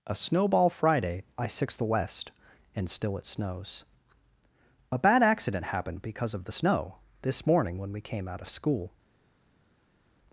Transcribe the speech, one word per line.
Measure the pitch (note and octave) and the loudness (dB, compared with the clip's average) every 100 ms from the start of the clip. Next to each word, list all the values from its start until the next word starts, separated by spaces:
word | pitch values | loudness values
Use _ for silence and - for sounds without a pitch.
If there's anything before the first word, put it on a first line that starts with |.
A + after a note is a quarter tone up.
| - | -2
A | |
SNOWBALL | G#2+ - E3+ G3 F#3+ F3+ | -2 2 2 4 4 4
Friday, | - D#3+ D3+ F2+ F#2 - - | 4 4 4 0 -4 -8 -6
i | |
six | A2+ - C#3 | -2 0 -2
the | - | -2
west. | A2 A2 F2 - - _ - - _ | 0 0 0 -4 -8 _ -20 -20 _
And | - F#2 | -4 -2
still | - G#2+ G2 | 0 -2 -4
it | |
snows. | - - G2+ F#2 F#2+ - - _ _ _ _ _ _ _ _ _ _ | -6 -4 -4 -6 -8 -8 -10 _ _ _ _ _ _ _ _ _ _
A | B2+ | 2
bad | F#3+ B3 | 6 6
accident | A3 A3 - G2 | 6 4 0 -2
happened | E2 F#2+ F2+ E2+ | -2 -4 -4 -6
because | A2+ - A#2 | -8 -4 -4
of | G#2 | -4
the | F2+ | -6
snow, | - E3+ D3+ E2 - _ _ | -2 0 0 -2 -14 _ _
this | B2+ - | -4 0
morning | - E3+ F#2+ F#2 | 2 2 2 -4
when | G2 | -6
we | G#2 | -8
came | - A2 F#2 | -6 -8 -6
out | F2+ | -8
of | - | -6
school. | - D3+ B2+ F2 _ _ _ _ _ _ _ _ _ _ _ _ _ _ | -4 -2 -2 -4 _ _ _ _ _ _ _ _ _ _ _ _ _ _